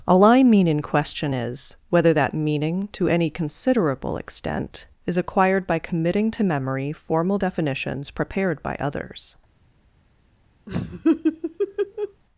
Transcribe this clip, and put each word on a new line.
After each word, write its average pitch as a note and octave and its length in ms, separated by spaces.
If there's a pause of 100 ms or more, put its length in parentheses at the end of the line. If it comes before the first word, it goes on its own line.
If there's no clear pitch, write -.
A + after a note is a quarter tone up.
All F#3 160
I A#3+ 180
mean G#3+ 260
in D3+ 140
question D3 540
is, B2 420 (140)
whether E3+ 240
that D3 200
meaning D#3 600
to E3+ 140
any E3 220
considerable E3 840
extent - 720 (200)
is F3 120
acquired F#3+ 480
by E3 120
committing F3 540
to A3 120
memory C#3 480
formal E3 460
definitions C#3+ 760
prepared E3+ 520
by - 160
others. - 600 (3000)